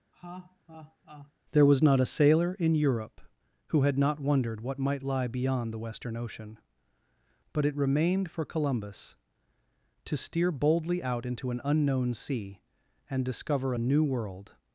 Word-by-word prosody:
There 150 -1 +7
was 140 0 +5
not 140 -4 +6
a 130 - +4
sailor 160 +7 +4
in 160 -1 +3
Europe 130 -8 -1 0.5
who 150 - +2
had 140 -1 +2
not 145 +1 +2
wondered 130 -6 0
what 135 +4 -6
might 140 0 -1
lie 135 -2 -1
beyond 125 -1 -2
the 110 - -7
Western 115 +1 -7
Ocean, 110 -2 -9 1.0
but 150 - 0
it 145 0 0
remained 165 +7 +1
for 160 -1 -4
Columbus 130 - -4 0.9
to 150 - -3
steer 175 +6 0
boldly 165 +4 +1
out 125 -2 -3
into 125 +1 -5
an 120 0 -4
unknown 140 -4 +1
sea 110 -5 -5 0.5
and 130 -1 -1
discover 130 +1 -2
a 120 - -2
new 135 +6 +2
world. 110 -9 -4
135 Hz, 145 wpm, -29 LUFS, 120-150 Hz, 1.0 s, There